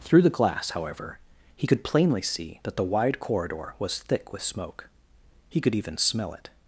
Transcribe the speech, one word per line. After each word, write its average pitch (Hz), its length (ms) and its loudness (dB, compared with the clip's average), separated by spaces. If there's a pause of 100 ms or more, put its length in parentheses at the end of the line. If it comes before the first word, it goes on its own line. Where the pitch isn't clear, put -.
Through 175 220 8
the 170 60 6
glass, - 420 0
however, - 480 -8 (360)
he - 120 -4
could 127 180 4
plainly 151 380 2
see 85 420 -8
that - 140 -6
the 101 60 0
wide 107 360 0
corridor 85 600 -4
was 95 200 -6
thick - 340 -4
with - 80 -10
smoke. - 480 -8 (600)
He 165 120 0
could 113 140 2
even 98 220 -4
smell 101 360 -2
it. - 160 -18 (180)